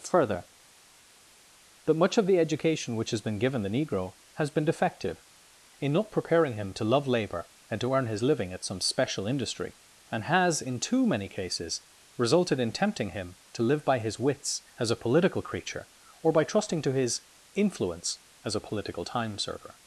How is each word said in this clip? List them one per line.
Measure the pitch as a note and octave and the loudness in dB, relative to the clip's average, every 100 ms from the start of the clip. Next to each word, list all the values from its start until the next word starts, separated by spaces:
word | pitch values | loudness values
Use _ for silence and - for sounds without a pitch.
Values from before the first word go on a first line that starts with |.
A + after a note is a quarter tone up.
Further, | - F3+ A#2+ G#2 - - - - - - - - - - - - - - | 4 2 4 -2 -6 -20 -20 -20 -20 -20 -20 -20 -20 -20 -20 -20 -20 -6
that | - | 0
much | D#3+ F#3 - | 4 4 4
of | F#3+ | 4
the | F#3 | 4
education | D#3+ D3+ D#3+ D#3 - | 4 2 0 0 -2
which | A2+ A2+ | -4 -2
has | A2+ | -2
been | A2+ G#2+ | -2 0
given | B2+ C3 | 0 0
the | G2 A2+ | -2 -2
Negro | D3+ G2 F#2 - - | 0 -2 -4 -10 -18
has | - D3+ | -4 -2
been | - | 0
defective, | D#3 D#3+ F3+ - F2+ E2 - - - - - - | 0 2 0 0 -6 -6 -16 -20 -20 -20 -20 -6
in | C#3 | 0
not | D#3 G#3+ | 0 0
preparing | - - E3 D3+ | -4 2 4 4
him | G#2 G2 | 0 -6
to | - | -2
love | G#2+ C3+ C#3 | 2 2 4
labour | A#2+ G2+ E2+ - - - | 0 0 -6 -10 -20 -8
and | A2 | -4
to | B2+ | 0
earn | C3 B2 | 0 0
his | G#2 | 0
living | B2 C#3+ F2+ | 2 2 -2
at | F#2 | -6
some | - F#2+ | -8 -4
special | - - B2+ - G2 | -2 0 -2 -2 -2
industry, | C#3 A2 - - - - - - | -2 -4 -6 -8 -10 -20 -20 -8
and | A2+ | -6
has, | G#2 F3+ F3+ D3+ | 0 2 2 0
in | C3 B2 | -4 -6
too | - B3+ | 0 2
many | A#3+ B2 F#2+ | 2 0 -4
cases, | - F2+ - E2 - - - - - | -6 -6 -6 -6 -8 -12 -20 -16 -2
resulted | A#2 D#3+ F3 C#3 | 4 4 4 2
in | A#2 | 0
tempting | - G#3 - G#2 | 0 -2 0 -6
him | F#2 F2+ F2+ - | -6 -10 -14 -16
to | - | 0
live | A#2 D3 | 2 2
by | C#3+ C3 | 2 2
his | A2 G#2 | 0 0
wits | C3 C3+ - - - - | 0 0 -4 -6 -8 -4
as | A#2 | -2
a | |
political | A#2 A#2 D3 F3+ G#2+ | 0 4 4 4 0
creature | - F#2 - - - - - - | -6 -8 -6 -10 -12 -20 -20 -2
or | D#3+ | 2
by | D#3 | 4
trusting | D3+ G#3+ - E3+ | 2 0 0 -2
to | C#3 | 0
his | C3+ B2 - - - - | 0 0 -2 -8 -20 -8
"influence" | - G#3 - G2 E2+ - - - - | 0 0 0 -4 -2 -6 -8 -14 -10
as | A#2 G2+ | -4 -4
a | |
political | - G#2+ - - | -4 -6 -4 -6
time | F2 B2 A2+ G2 | -4 -4 -4 -4
server. | - - - - | -6 -6 -12 -20